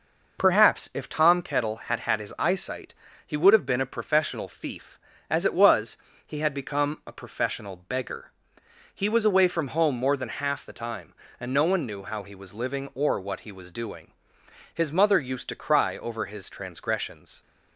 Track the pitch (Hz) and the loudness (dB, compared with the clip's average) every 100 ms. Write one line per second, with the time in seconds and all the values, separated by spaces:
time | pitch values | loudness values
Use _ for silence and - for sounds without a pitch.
0 | _ _ _ - 190 180 202 - - 139 | _ _ _ 2 2 6 4 4 -6 -8
1 | - - 160 175 - 135 113 110 - 117 | -6 4 6 6 0 -2 -2 -6 -4 -4
2 | - 110 104 - 143 190 - 87 - - | 0 -2 -2 -2 -2 -2 -4 -8 -10 -20
3 | - - _ 151 180 208 131 123 131 - | -20 -20 _ 4 6 6 4 -2 0 -6
4 | - 151 151 120 95 - 151 92 - - | 0 0 0 -6 -8 -6 -8 -8 -16 -20
5 | _ _ _ 165 185 170 196 120 113 - | _ _ _ 0 0 6 6 6 0 -14
6 | _ _ _ 151 151 139 135 143 147 156 | _ _ _ -4 -2 -4 -4 -2 -2 -2
7 | - - 120 - 117 - 104 92 92 127 | -12 -14 -16 -4 -4 -4 -10 -12 _ -6
8 | - 69 - _ _ _ _ _ - - | -6 -10 -12 _ _ _ _ _ -20 -4
9 | 202 220 208 190 180 175 139 147 156 123 | 0 2 4 6 4 2 -2 2 2 2
10 | 131 139 120 - 143 143 - - 117 107 | 2 0 -2 -4 -4 -4 -8 -8 -6 -8
11 | 80 _ - - 123 135 165 190 127 101 | -12 _ -20 -10 -2 2 2 2 -2 -6
12 | 95 107 98 95 95 104 123 135 139 127 | -6 -8 -8 -12 -12 -6 -4 -4 -6 -2
13 | 147 110 95 92 110 95 90 90 113 85 | 0 0 -2 -6 -8 -12 -10 -6 -6 -8
14 | 80 _ _ _ _ - - - 156 160 | -14 _ _ _ _ -20 -14 -2 0 4
15 | 202 190 127 131 - 113 - 147 101 95 | 4 4 0 -4 -4 -8 2 2 2 -2
16 | 117 113 95 104 - - 95 85 - 107 | -6 -4 -6 -6 -10 -10 -10 -8 -4 -4
17 | - 80 87 - _ _ _ | -4 -12 -18 -18 _ _ _